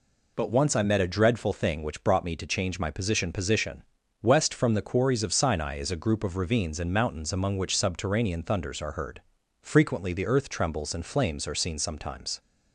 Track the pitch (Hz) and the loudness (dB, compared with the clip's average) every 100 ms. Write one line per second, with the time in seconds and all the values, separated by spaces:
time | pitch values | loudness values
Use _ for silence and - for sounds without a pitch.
0 | _ _ _ - - 120 147 120 104 101 | _ _ _ -4 2 2 4 2 4 4
1 | 90 95 110 117 107 - 104 78 76 - | 2 6 6 6 -2 0 0 0 -6 -2
2 | 110 92 87 80 78 - 92 90 80 73 | 2 2 2 -6 -4 -2 -2 -2 -4 -4
3 | 95 107 90 82 90 107 - - - _ | -2 0 -2 -4 0 0 0 -10 -18 _
4 | _ _ 104 151 - - 123 104 - 127 | _ _ 4 4 4 0 2 2 0 0
5 | 135 120 101 - 139 92 73 71 71 85 | 2 0 0 2 2 2 -2 -4 -4 -2
6 | 113 110 101 90 87 120 85 78 87 98 | 0 0 0 -2 0 0 0 -2 0 0
7 | 117 73 78 95 98 98 90 - 101 85 | 0 -2 -4 -2 -2 -2 -2 0 0 -2
8 | 98 104 113 85 - 104 73 - 76 - | -2 0 0 -2 -2 -2 -2 -6 -6 -6
9 | 67 - _ _ _ _ - 151 151 - | -8 -10 _ _ _ _ 4 4 6 0
10 | 95 87 92 135 - - 87 76 76 85 | -2 -2 2 0 0 -2 -2 -2 -6 -6
11 | 80 143 107 71 78 73 85 78 - 76 | -4 0 0 -2 -4 -4 -4 -4 -6 -6
12 | - 65 - - _ _ _ | -8 -8 -8 -10 _ _ _